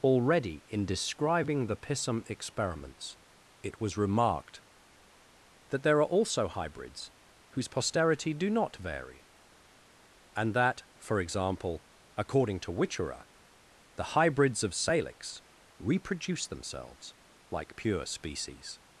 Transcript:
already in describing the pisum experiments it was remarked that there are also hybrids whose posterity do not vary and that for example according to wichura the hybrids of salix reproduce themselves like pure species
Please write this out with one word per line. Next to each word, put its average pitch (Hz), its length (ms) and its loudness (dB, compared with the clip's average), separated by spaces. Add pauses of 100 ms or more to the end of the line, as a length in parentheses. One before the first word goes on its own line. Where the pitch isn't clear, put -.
already 127 640 4
in 104 180 0
describing 147 800 0
the 101 80 0
pisum 123 540 -2
experiments 82 880 -6 (440)
it - 180 -8
was 104 180 -2
remarked 104 640 2 (1080)
that 135 140 -2
there 151 140 6
are 147 60 6
also 175 440 2
hybrids 73 640 -8 (400)
whose 123 160 -4
posterity 160 680 0
do 165 160 0
not 214 280 0
vary 65 480 -8 (1080)
and 107 180 2
that 123 300 2 (140)
for 107 220 0
example 92 640 -2 (340)
according 107 440 2
to - 100 -8
wichura 87 520 -2 (720)
the - 200 -6
hybrids 143 480 4
of 98 100 -2
salix - 680 -2 (360)
reproduce 165 680 -2
themselves 62 680 -12 (380)
like 80 240 -6
pure 92 300 0
species - 720 -10 (220)